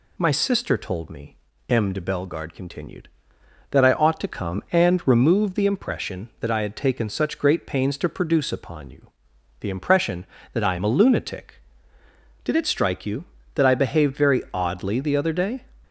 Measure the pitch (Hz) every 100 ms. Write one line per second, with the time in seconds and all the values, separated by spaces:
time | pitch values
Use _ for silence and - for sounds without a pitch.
0 | _ - 170 143 - 247 - 117 - 87
1 | 78 76 71 - _ _ - 120 101 95
2 | 90 92 92 82 80 - 90 - 73 50
3 | - _ _ _ _ _ _ 139 131 -
4 | 151 156 - - 85 90 - 170 175 180
5 | - 120 139 196 208 185 202 202 - 85
6 | - 92 113 _ 113 113 104 - 135 127
7 | 110 - 147 - 143 165 - 139 135 139
8 | 170 - 165 165 - - - 82 69 65
9 | - _ _ _ _ _ 104 95 - 185
10 | - 87 - - - 117 101 87 104 135
11 | 247 208 - - - - _ _ _ -
12 | - _ _ _ - 262 - - 95 92
13 | 104 113 - - _ - 135 131 127 156
14 | 147 131 143 131 - 92 87 85 95 117
15 | 147 143 160 160 190 247 - - -